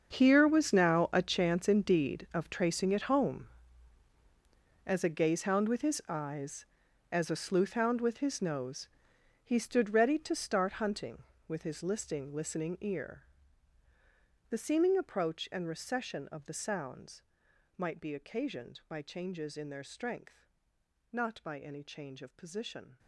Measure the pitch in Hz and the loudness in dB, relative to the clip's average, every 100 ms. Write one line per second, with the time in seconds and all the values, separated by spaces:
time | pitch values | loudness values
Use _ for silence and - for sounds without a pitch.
0 | _ - 262 277 302 311 294 196 175 165 | _ 6 8 10 8 6 6 6 6 6
1 | 170 185 185 - 170 175 - 208 196 175 | 4 2 2 2 2 2 4 4 4 2
2 | 135 - - 170 - - 170 - 190 202 | 2 -4 -4 -6 -4 0 0 2 0 0
3 | - 277 190 131 - - - - - _ | 2 2 2 -4 -12 -20 -20 -20 -20 _
4 | _ _ _ _ _ _ _ _ - 180 | _ _ _ _ _ _ _ _ -4 0
5 | 175 156 160 165 202 196 214 240 302 294 | 0 2 2 2 0 2 2 2 0 -2
6 | - 160 147 147 143 - - _ _ _ | -4 -6 -4 -6 -8 -10 -20 _ _ _
7 | _ 175 165 156 - 185 202 233 226 240 | _ -2 0 -2 2 2 2 2 0 2
8 | 233 226 285 - 175 143 127 139 - _ | 0 0 -4 -2 -2 -2 -4 -8 -14 _
9 | _ _ _ _ _ 240 - 247 208 220 | _ _ _ _ _ -2 2 2 4 6
10 | 240 311 - 330 - 208 185 - 208 208 | 6 4 0 -4 0 0 0 0 -2 -2
11 | 123 113 - _ - 160 165 147 170 214 | -8 -12 -20 _ -8 -6 -6 -6 -4 -4
12 | - 151 135 147 160 170 160 175 208 175 | -4 -6 -4 -6 -4 -4 -4 -4 -4 -4
13 | 131 - _ _ _ _ _ _ _ _ | -6 -12 _ _ _ _ _ _ _ _
14 | _ _ _ _ _ 226 - 302 359 381 | _ _ _ _ _ -6 0 2 4 2
15 | - 202 165 165 - 190 165 160 - 254 | 0 -2 -2 -2 -8 -6 -6 -8 -6 -6
16 | - 160 139 156 143 156 - 196 135 - | -4 -8 -8 -14 -12 -8 -4 -4 -6 -12
17 | - - _ _ _ _ _ - 175 143 | -18 -20 _ _ _ _ _ -6 -6 -6
18 | 156 143 - 226 277 143 120 135 _ 156 | -8 -8 -6 -6 -6 -6 -12 -18 _ -12
19 | 147 180 185 170 151 151 147 139 139 - | -10 -8 -8 -6 -8 -8 -10 -10 -14 -8
20 | 240 196 - _ _ _ _ _ _ _ | -8 -8 -12 _ _ _ _ _ _ _
21 | _ 233 233 - 165 143 147 143 143 - | _ -6 -6 -6 -10 -10 -10 -12 -12 -14
22 | 139 135 135 _ 170 196 240 127 104 127 | -14 -14 -16 _ -10 -10 -8 -12 -16 -20